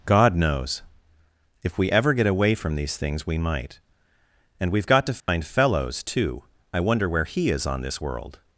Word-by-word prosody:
"God 105 0 +6
knows. 75 -6 0 0.8
If 85 -2 -5
we 95 -1 +1
ever 115 +9 +5
get 120 -4 +2
away 105 +2 +3
from 80 -7 -4
these 75 -1 -4
things 75 +2 -5
we 80 -1 -2
might. 80 -5 -4 0.8
And 90 - -1
we've 105 -2 0
got 130 +4 +6
to 135 - -1
find 85 -7 -3
Fellows, 80 - +1
too; - - -3 0.3
I 90 - 0
wonder 110 +1 +2
where 80 -2 0
he - - -1
is - - -2
on 65 -2 -4
this 65 - -6
world." - - -8
85 Hz, 190 wpm, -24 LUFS, 75-105 Hz, 0.8 s, God